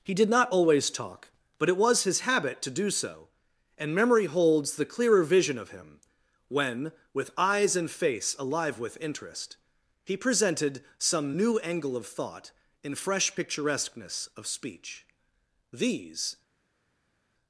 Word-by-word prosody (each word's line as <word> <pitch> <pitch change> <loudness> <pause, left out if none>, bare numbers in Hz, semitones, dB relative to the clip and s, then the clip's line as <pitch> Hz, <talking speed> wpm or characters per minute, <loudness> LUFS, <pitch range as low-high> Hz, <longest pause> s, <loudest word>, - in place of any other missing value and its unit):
He 195 - -4
did 220 +3 +4
not 245 +1 +5
always 165 -6 +4
talk; - - -10 0.3
but 155 - 0
it 180 - +4
was 240 +3 +5
his 185 -3 +2
habit 255 0 0
to 135 - -4
do 190 +9 -2
so, 80 - -3 0.5
and 150 0 -5
memory 225 +1 +5
holds 155 -3 +3
the 145 - -1
clearer 225 -3 +4
vision 170 -6 +3
of 105 - -13
him 75 -7 -19 0.5
when, 145 +2 -2 0.2
with 135 - -5
eyes 200 +1 +3
and 170 -4 -2
face - - -1
alive 140 -2 -3
with 120 - -8
interest, 155 -3 -9 0.5
he 190 +1 -4
presented 170 - +1
some 150 -3 +1
new 220 +4 +2
angle 165 - -4
of 120 - -10
thought - - -10 0.3
in 140 -1 -7
fresh 195 0 0
picturesqueness 150 -6 -4
of - - -13
speech. - - -8 0.6
These 80 0 -3
165 Hz, 145 wpm, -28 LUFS, 145-195 Hz, 0.6 s, not